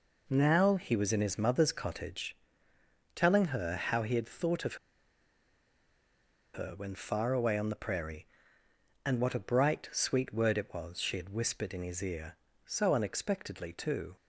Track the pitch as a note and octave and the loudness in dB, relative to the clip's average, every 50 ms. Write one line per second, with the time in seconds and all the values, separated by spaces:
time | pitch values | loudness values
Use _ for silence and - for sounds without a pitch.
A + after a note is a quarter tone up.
0 | _ _ _ _ _ - C3+ C3+ C#3+ D3+ D#3+ F3 F#3+ G3+ G3 F3+ - - A#2+ G2+ | _ _ _ _ _ 0 2 4 4 6 6 6 6 6 4 2 2 0 2 2
1 | G#2 G2 A2+ G2+ G#2 G2 - - G#2+ A#2 B2+ - D#3+ - - - - F2+ E2+ - | 2 2 2 2 2 0 0 2 2 2 4 4 2 2 2 -4 -6 -6 -4 -4
2 | F2 E2+ F2+ - - - - _ _ _ _ _ _ _ _ _ _ _ _ _ | -8 -8 -8 -8 -10 -10 -12 _ _ _ _ _ _ _ _ _ _ _ _ _
3 | _ _ _ - E3+ F3 F#3+ G3+ G3 D3+ C3+ A2 F2+ E2 F2+ F#2 - - - A#2+ | _ _ _ 4 4 6 6 6 4 2 0 -2 0 -2 -2 -2 -2 0 0 0
4 | A2+ G#2+ B2 A#2 A#2 - - - - E3 E3+ - - B2+ - - _ _ _ _ | 2 2 0 0 0 -2 -6 -2 0 0 0 0 -2 -6 -6 -6 _ _ _ _
5 | _ _ _ _ _ _ _ _ _ _ _ _ _ _ _ _ _ _ _ _ | _ _ _ _ _ _ _ _ _ _ _ _ _ _ _ _ _ _ _ _
6 | _ _ _ _ _ _ _ _ _ _ - F#2+ F#2 F2+ F2 G2 G2+ G2 F#2+ - | _ _ _ _ _ _ _ _ _ _ -8 -6 -6 -6 -6 -8 -8 -8 -8 -10
7 | - - A2 G#2+ A2+ B2 C3 B2+ A#2 A#2 G#2 G#2 G#2 G#2+ G#2+ - - - G2 F2 | -4 -4 -2 0 0 0 0 2 2 2 2 2 0 -2 -2 -4 -4 -4 -2 -2
8 | D#2+ D#2 D#2 D#2 - _ _ _ _ _ _ _ _ _ _ _ _ _ _ _ | -2 -6 -8 -12 -14 _ _ _ _ _ _ _ _ _ _ _ _ _ _ _
9 | _ C#3 C3 A#2 B2 B2+ - A#2 G2+ - A#2+ B2 C3+ D3+ D#3+ - - - - - | _ -2 0 2 2 0 0 -4 -2 2 2 4 4 4 2 -2 -8 -10 -6 -4
10 | - - - C3 C3 - - A2 A2+ A2+ G#2 G#2 G2 - - F2 E2 E2+ F2 - | -2 0 2 0 0 0 0 2 2 2 2 2 -2 -4 -8 -8 -8 -8 -8 -6
11 | - - - F#2 E2 F#2+ G2+ A2 A#2 - - _ A2 F#2 - F2+ F2+ F2+ F2 E2+ | -6 -4 -4 -6 -6 -6 -4 -2 -2 -2 -2 _ -6 -6 -4 -6 -6 -6 -4 -4
12 | G2+ F#2+ F2 D#2 D#2 D#2+ - _ _ _ _ _ _ - - - G#3+ F#3+ D3+ A#2+ | -4 -4 -4 -4 -6 -10 -14 _ _ _ _ _ _ -10 -4 0 2 4 4 2
13 | G#2+ G2 - - - - G3 - - - F#2 - F2 E2+ - - - D#3 C#3+ G#2+ | 2 0 -4 -6 -2 -2 -4 -2 -4 -10 -8 -8 -8 -8 -8 -6 -4 -2 -2 -2
14 | E2 E2 F2+ _ _ | -4 -8 -12 _ _